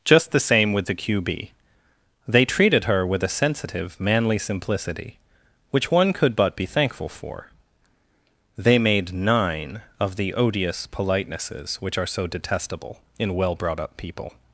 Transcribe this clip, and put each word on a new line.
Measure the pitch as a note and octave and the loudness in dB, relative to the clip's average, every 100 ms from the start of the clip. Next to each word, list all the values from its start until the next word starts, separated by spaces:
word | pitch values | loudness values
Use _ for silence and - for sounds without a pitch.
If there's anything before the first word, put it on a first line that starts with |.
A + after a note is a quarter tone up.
Just | - D#3+ - | 8 6 6
the | C#3+ | 0
same | - A2+ G#2+ | 4 4 4
with | G2+ F#2 | 2 0
the | |
q | F#2 - G#2 | -4 -2 -2
b. | F2 E2 - _ _ _ _ _ _ _ - | -2 -6 -10 _ _ _ _ _ _ _ 2
They | A#2 | 4
treated | C3 - G3+ C3+ | 4 4 4 4
her | F#2+ F#2+ | 2 2
with | F#2 F#2+ | 2 0
a | F#2 | -2
sensitive, | - D3 D3 - F2 F2 - | 0 -2 -2 -6 -8 -8 -4
manly | G2 A2+ A2+ G#2+ | 0 2 2 -2
simplicity, | - G2 - G2+ - E2+ - - _ _ _ _ _ | -2 -6 -2 -4 -4 -8 -10 -16 _ _ _ _ _
which | C#3 - | -2 2
one | E3+ G3 | 2 2
could | F3+ C#3+ | 2 0
but | A2 F#2+ | 4 0
be | - | 0
thankful | F#2+ - C#3 - D#2+ | -2 0 0 -2 -10
for. | - - - - _ _ _ _ _ _ _ _ _ _ - | -10 -12 -12 -14 _ _ _ _ _ _ _ _ _ _ 0
They | G2+ A#2+ | 4 6
made | A2 G#2 F2 | 4 2 0
nine | F2+ G2+ A#2 F#2 D#2 C#2+ G#2 - _ | -2 0 2 0 -2 -8 -12 -16 _
of | G2+ | -4
the | F#2 G2 | -2 -4
odious | - B2 G2+ F2+ - - | 0 0 0 -4 -4 -10
politenesses | - F#2+ F#2+ - D#2 - D2 C#2+ - | -4 0 0 -2 -8 -10 -10 -10 -8
which | G2 F#2 | -6 -4
are | F2+ | -4
so | - F2+ | -4 -6
detestable | F2 - F#2+ - F2 - - _ - | -6 -4 -6 -6 -10 -12 -16 _ -6
in | G#2+ | -4
well | F2+ F#2 E2+ | 0 -2 -2
brought | F2 D#2 | -4 -4
up | D#2 - | -8 -10
people. | E2+ - - _ _ | -12 -12 -14 _ _